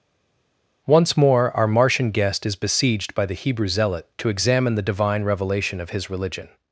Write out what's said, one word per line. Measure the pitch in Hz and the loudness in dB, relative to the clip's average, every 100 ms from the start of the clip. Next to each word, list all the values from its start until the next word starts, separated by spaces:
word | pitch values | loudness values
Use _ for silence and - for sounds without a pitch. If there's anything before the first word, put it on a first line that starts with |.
| _ _ _ _ _ _ _ _ | _ _ _ _ _ _ _ _
Once | - 156 170 | 4 4 6
more | - 139 123 123 | 4 4 4 2
our | - 110 | 0 2
Martian | 110 127 - 120 | 4 2 2 -2
guest | 104 98 - | 0 -2 -2
is | 113 98 | -6 -4
besieged | 104 - 135 107 - | -4 0 0 -2 -4
by | - | -4
the | 98 | -4
Hebrew | 90 139 117 101 | -4 -4 -2 -2
Zealot | 92 110 85 - - | 0 -2 -2 -10 -6
to | 117 | -4
examine | 98 110 127 127 | 0 0 2 0
the | 107 | 0
divine | 101 98 104 104 | -2 -2 0 0
revelation | 104 98 95 101 98 95 | -2 -2 -2 -2 -4 -8
of | 85 | -8
his | 104 90 | -8 -6
religion. | 95 95 - - _ _ | -6 -6 -8 -16 _ _